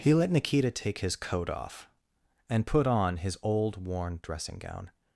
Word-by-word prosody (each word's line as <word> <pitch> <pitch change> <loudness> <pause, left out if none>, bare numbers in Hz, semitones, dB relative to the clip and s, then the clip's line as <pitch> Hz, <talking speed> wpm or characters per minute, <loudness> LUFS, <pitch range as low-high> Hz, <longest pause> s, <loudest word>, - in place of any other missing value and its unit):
He 150 +2 +7
let 170 +3 +4
Nikita 140 -5 +3
take 105 -2 -3
his 95 -4 -1
coat 90 -2 -3
off, - - -7 0.6
and 110 -1 +2
put 150 -1 +4
on 95 -8 +3
his 90 0 -4
old 110 -3 0
worn 90 -2 -4
dressing 80 -1 -7
gown. - - -11
105 Hz, 175 wpm, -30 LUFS, 90-130 Hz, 0.6 s, He